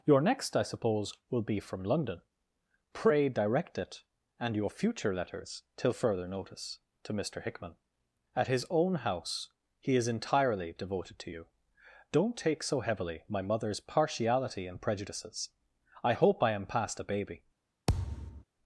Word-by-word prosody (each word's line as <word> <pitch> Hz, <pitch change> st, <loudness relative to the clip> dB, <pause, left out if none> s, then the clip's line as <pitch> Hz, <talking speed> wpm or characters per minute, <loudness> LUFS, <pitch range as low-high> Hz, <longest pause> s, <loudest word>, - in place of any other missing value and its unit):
Your 145 Hz, -3 st, +9 dB
next, 255 Hz, -, +2 dB
I -, -, +5 dB
suppose, 105 Hz, -3 st, -1 dB, 0.2 s
will 120 Hz, -3 st, +1 dB
be 100 Hz, -1 st, -1 dB
from 100 Hz, -1 st, -8 dB
London. 100 Hz, -, 0 dB, 0.7 s
Pray 145 Hz, -2 st, +5 dB
direct 105 Hz, -5 st, +1 dB
it, -, -, -6 dB, 0.4 s
and 120 Hz, -2 st, -1 dB
your 105 Hz, -1 st, +1 dB
future 215 Hz, -, 0 dB
letters, 90 Hz, -2 st, -6 dB
till -, -, +3 dB
further 90 Hz, -3 st, 0 dB
notice, 95 Hz, 0 st, -7 dB, 0.3 s
to -, -, -6 dB
Mister -, -, -3 dB
Hickman, -, -, -8 dB, 0.6 s
at -, -, +3 dB
his 130 Hz, -1 st, +2 dB
own 175 Hz, +2 st, +4 dB
house. 90 Hz, -, -2 dB, 0.3 s
He 135 Hz, -, +3 dB
is 120 Hz, -1 st, +3 dB
entirely 110 Hz, -7 st, +2 dB
devoted 95 Hz, -2 st, -6 dB
to -, -, -9 dB
you. 85 Hz, -1 st, -11 dB, 0.6 s
Don't 210 Hz, +12 st, +4 dB
take 160 Hz, -, +1 dB
so 150 Hz, -4 st, +1 dB
heavily 90 Hz, -9 st, -3 dB
my 100 Hz, -2 st, -2 dB
mother's 105 Hz, 0 st, 0 dB
partiality 130 Hz, -, +1 dB
and 90 Hz, 0 st, -11 dB
prejudices. 105 Hz, -3 st, -4 dB, 0.5 s
I -, -, +5 dB
hope 200 Hz, 0 st, +5 dB
I 110 Hz, -, +6 dB
am 100 Hz, -2 st, -4 dB
past 95 Hz, -, -1 dB
a -, -, -6 dB
baby. 100 Hz, -1 st, -4 dB
110 Hz, 150 wpm, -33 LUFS, 95-140 Hz, 0.7 s, Your